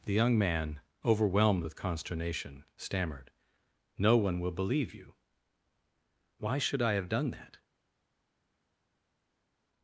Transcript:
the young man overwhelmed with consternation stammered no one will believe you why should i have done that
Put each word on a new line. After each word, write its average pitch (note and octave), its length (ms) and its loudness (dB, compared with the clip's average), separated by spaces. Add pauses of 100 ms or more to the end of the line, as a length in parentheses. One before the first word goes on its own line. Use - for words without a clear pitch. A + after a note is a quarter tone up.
the G2+ 100 0
young A#2 200 4
man D#2+ 460 0 (240)
overwhelmed G#2 580 4
with F2+ 140 -6
consternation E2 880 -6 (140)
stammered D#2+ 540 -6 (680)
no G#2+ 180 6
one F#2+ 240 0
will F2 160 -4
believe G#2 380 -2
you - 220 -20 (1200)
why A2+ 200 -2
should C#3 240 -2
i A2+ 120 2
have F2+ 160 -2
done B2 220 0
that - 260 -16 (2250)